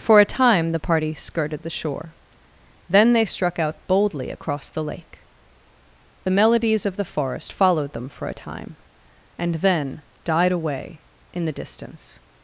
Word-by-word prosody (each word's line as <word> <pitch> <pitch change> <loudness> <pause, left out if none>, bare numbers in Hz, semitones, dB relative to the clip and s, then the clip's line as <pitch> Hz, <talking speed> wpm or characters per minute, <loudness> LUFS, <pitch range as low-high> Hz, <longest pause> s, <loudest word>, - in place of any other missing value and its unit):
For 215 -2 +8
a 205 - +9
time 205 -10 +3
the 165 - -1
party 155 -1 0
skirted 155 0 -3
the 165 - -7
shore. 160 0 -5 0.7
Then 210 +6 +7
they 230 -1 +5
struck 180 -4 -1
out 155 -1 -2
boldly 190 -8 +1
across 145 0 -5
the 155 - -5
lake. 150 - -9 1.0
The 185 - -1
melodies 220 +1 +4
of 190 - -3
the 200 - -2
forest 140 -6 -4
followed 165 -7 +2
them 125 +3 -7
for - - -8
a - - -5
time, - - -11 0.6
and 170 -1 -1
then 160 -5 0 0.2
died 175 +2 +3
away 160 -2 -5 0.3
in 175 - -3
the 160 - -1
distance. - - -7
165 Hz, 160 wpm, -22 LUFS, 155-195 Hz, 1.0 s, a